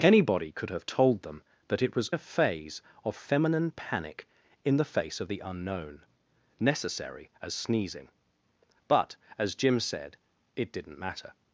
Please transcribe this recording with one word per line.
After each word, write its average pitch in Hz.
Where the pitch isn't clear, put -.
Anybody 120
could -
have 90
told 131
them 76
that -
it 127
was 117
a 170
phase 82
of 104
feminine 160
panic -
in 139
the 151
face -
of 92
the 95
unknown, 90
necessary 82
as 87
sneezing. 92
But, -
as 104
Jim 127
said, 71
it 120
didn't 82
matter. 90